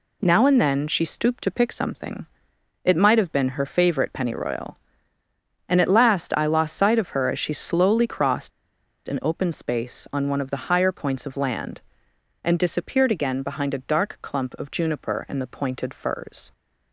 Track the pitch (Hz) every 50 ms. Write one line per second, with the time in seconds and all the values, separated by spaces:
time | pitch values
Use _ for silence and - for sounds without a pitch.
0 | _ _ _ _ - 175 170 190 247 285 277 247 160 143 139 139 147 151 - -
1 | 165 - - - - 247 247 _ - - - - 240 240 - - - - - _
2 | - - - - 160 _ _ _ _ _ _ _ _ _ _ _ _ 175 180 160
3 | 156 208 233 233 190 165 - 139 131 131 127 143 139 - - - 180 175 156 139
4 | 120 - - - 127 120 - - - - 64 - - - - _ _ _ _ _
5 | _ _ _ _ _ _ _ _ _ _ _ _ _ - 185 180 180 - 190 220
6 | 247 233 208 175 - - - - 151 151 156 160 160 160 - - 196 214 233 226
7 | 185 - - 139 127 127 143 - - - 151 - - - - 170 185 196 220 233
8 | 240 233 - - 147 135 127 143 - - _ _ _ _ _ _ _ _ _ _
9 | _ - 143 131 - 151 170 - 190 175 156 - - - 123 117 117 123 - -
10 | - - - 143 139 143 139 139 135 135 - 135 - - 180 180 185 185 185 -
11 | - 139 135 127 - 135 - 135 139 131 113 80 - - - - - _ _ _
12 | _ _ _ _ _ _ _ _ - 170 175 165 180 170 - 180 - - - 262
13 | 262 247 208 - 147 131 131 131 135 143 139 - 143 143 143 131 - - 151 160
14 | 196 - - _ - - - 139 127 127 - - 143 139 - - 170 160 156 -
15 | - - 104 - - - - 135 127 - - - 143 127 127 - - 127 - -
16 | - - - - - - - - - - _ _ _ _ _ _ _ _